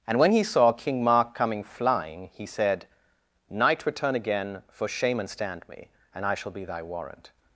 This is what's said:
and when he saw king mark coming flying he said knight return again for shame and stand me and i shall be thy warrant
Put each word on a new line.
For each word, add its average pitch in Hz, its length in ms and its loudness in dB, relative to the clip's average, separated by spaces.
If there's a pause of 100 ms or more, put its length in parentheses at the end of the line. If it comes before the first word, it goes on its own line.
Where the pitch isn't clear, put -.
and 117 120 2
when 165 120 8
he 220 120 4
saw 120 280 6
king 127 320 -4
mark 117 320 4
coming 110 280 -2
flying 92 720 -2
he 107 120 -10
said 98 400 0 (640)
knight 127 360 0
return 143 300 -2
again 101 560 -2
for - 160 -6
shame 123 320 -2
and 98 100 -6
stand 92 400 -8
me - 200 -18 (260)
and 98 100 -6
i 101 100 0
shall 95 160 -10
be 95 140 -12
thy 85 160 -10
warrant 82 500 -12 (240)